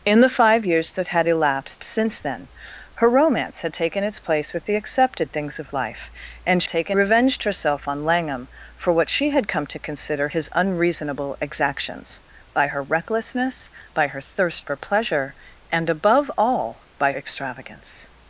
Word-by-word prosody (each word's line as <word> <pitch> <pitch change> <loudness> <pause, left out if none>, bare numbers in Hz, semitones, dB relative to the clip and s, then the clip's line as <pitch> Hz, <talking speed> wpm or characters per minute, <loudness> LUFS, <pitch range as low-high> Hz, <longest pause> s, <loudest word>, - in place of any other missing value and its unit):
In 210 +3 +6
the 260 - +8
five 225 -3 +4
years 165 -2 +2
that 185 -1 -4
had 170 -1 +2
elapsed 150 -5 +1
since 220 -1 +1
then, - - -7 0.5
her 230 - +4
romance 270 +3 +2
had 165 - -4
taken 165 +4 -2
its 210 +1 -1
place 155 -2 -1
with 170 -2 -7
the 210 - 0
accepted 255 +5 +1
things 150 0 -4
of 150 -2 -12
life, 130 -5 -6 0.3
and 180 -1 +3
taken 170 +4 -1
revenged 225 +6 +4
herself 150 -9 0
on 140 +1 -4
Langham, 155 -6 -1 0.3
for 180 - 0
what 165 -2 +2
she 290 +1 +2
had 280 -7 0
come 150 -6 -2
to - - -4
consider 150 -1 0
his 155 0 +1
unreasonable 170 -6 0
exactions, 140 -1 -3 0.3
by - - +3
her 140 -1 -4
recklessness, 225 - +1 0.2
by 155 -3 +2
her 135 -1 -9
thirst 170 +4 -2
for 145 - -4
pleasure, 155 - -1 0.4
and 165 0 0
above 210 - +3
all 240 +4 0
by - - +2
extravagance. - - -4
170 Hz, 165 wpm, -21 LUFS, 150-215 Hz, 0.5 s, the